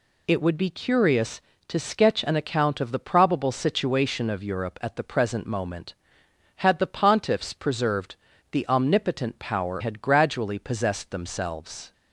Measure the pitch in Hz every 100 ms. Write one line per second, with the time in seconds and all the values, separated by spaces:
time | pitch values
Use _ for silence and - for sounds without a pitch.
0 | _ _ - 170 160 156 190 - - 254
1 | 190 123 113 - _ _ - 165 - -
2 | 214 - - 156 - 160 147 147 123 127
3 | - 180 185 160 135 - 156 - 135 131
4 | 135 - 113 101 101 92 90 - 117 -
5 | - - 120 113 - 104 90 87 - -
6 | _ _ _ _ _ _ 190 185 190 -
7 | 196 214 - 107 - - 151 120 120 101
8 | 95 - _ _ _ 143 - 131 131 202
9 | 196 - 117 - - 104 90 90 117 107
10 | - 143 156 127 104 101 - 117 113 98
11 | - 95 87 - 90 80 85 - - _
12 | _